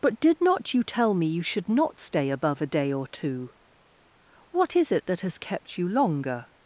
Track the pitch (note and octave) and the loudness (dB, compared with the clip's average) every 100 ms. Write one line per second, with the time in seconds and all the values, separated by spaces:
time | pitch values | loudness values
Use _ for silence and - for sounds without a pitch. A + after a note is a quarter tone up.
0 | C#4+ A#3 D#4+ E4 F4+ F#4 - B3 A#3 - | 0 4 2 4 2 2 0 -2 0 0
1 | A3+ F#3+ D#3+ E3 E3 G#3 F3 A#3 - - | 2 2 0 0 -2 -4 0 2 2 -2
2 | - E3 C3+ C3+ D#3 C#3+ C#3+ D#3+ C#3 C#3 | -4 -2 0 0 0 0 -2 0 0 -2
3 | C3+ - D3+ C3 B2+ _ _ _ _ _ | -6 -6 -6 -6 -10 _ _ _ _ _
4 | _ _ _ _ _ F4 F4+ F4 D#4+ E3+ | _ _ _ _ _ 0 2 2 2 0
5 | - F3+ F#3+ - - - - - F3 A#3 | 0 -4 -4 -8 -8 -8 -8 -4 -2 2
6 | A#3+ C#3+ C3+ B2 - _ | 2 0 -2 -6 -10 _